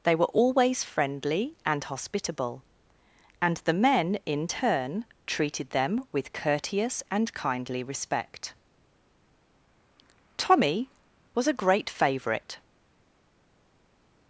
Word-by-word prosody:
They 170 -1 +5
were 170 - +2
always 255 +2 +4
friendly 150 - -1
and 150 -2 +1
hospitable, 135 - -5 0.8
and 170 -1 +3
the 165 - +1
men, 210 -2 +4
in 150 +1 -2
turn, 200 - -1 0.2
treated 150 -3 -2
them 180 - 0
with 140 -1 -3
courteous 195 - -1
and 220 +4 0
kindly 125 0 -3
respect. 135 +2 -5 1.8
Tommy 265 - +4 0.5
was 240 +4 +1
a 305 - +1
great 190 +2 +3
favorite 130 -5 -1
170 Hz, 95 wpm, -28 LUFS, 140-225 Hz, 1.8 s, They